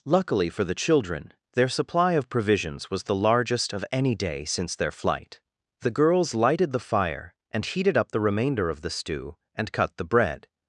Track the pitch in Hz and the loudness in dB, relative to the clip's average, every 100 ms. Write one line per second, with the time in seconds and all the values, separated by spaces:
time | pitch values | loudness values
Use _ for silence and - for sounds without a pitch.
0 | 135 180 190 113 85 - 90 90 - 156 | 2 0 2 0 0 -2 -2 -2 2 2
1 | 90 78 - _ _ - 127 - 139 170 | 2 -8 -10 _ _ 0 0 0 -2 0
2 | 180 165 127 123 104 98 82 71 - 95 | 2 2 0 -2 2 2 2 -8 -8 -6
3 | - 98 107 120 117 120 - 101 95 131 | -2 2 4 2 0 -2 -4 -6 -4 0
4 | 135 107 92 71 78 - 85 - 78 - | 0 0 -4 -4 -6 -4 -4 -2 -4 0
5 | 92 71 - - _ _ _ _ 123 110 | -2 -2 -8 -20 _ _ _ _ -4 2
6 | 156 180 165 113 117 - - 123 - 107 | 2 4 0 2 2 2 0 -2 0 0
7 | 90 69 85 _ _ 113 - 180 190 - | 0 -4 -12 _ _ -6 -4 0 2 2
8 | 104 117 104 101 131 120 85 73 82 - | 0 2 2 2 0 0 -2 -2 -6 -8
9 | - 73 69 - _ - 110 - 90 - | -6 -6 -8 -16 _ -8 -4 0 -2 -2
10 | 87 117 95 67 _ _ | 0 2 2 -2 _ _